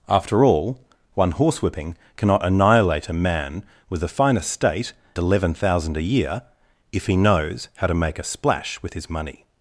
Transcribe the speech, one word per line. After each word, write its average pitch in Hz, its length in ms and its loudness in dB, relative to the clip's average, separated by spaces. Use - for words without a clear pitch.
After 101 340 2
all, 107 360 2
one 90 200 2
horsewhipping 85 600 -2
cannot 101 280 2
annihilate 95 600 4
a 85 60 -8
man 82 500 -4
with 85 140 -6
a 87 40 -4
fine 135 300 0
estate 92 560 -4
eleven 90 360 0
thousand 80 440 -2
a 80 60 -4
year, 98 400 -2
if 95 140 -4
he 95 100 2
knows 92 600 2
how 95 100 -2
to 85 80 0
make 82 240 -2
a - 40 -10
splash - 600 -4
with 87 100 -10
his - 160 -12
money. 78 380 -10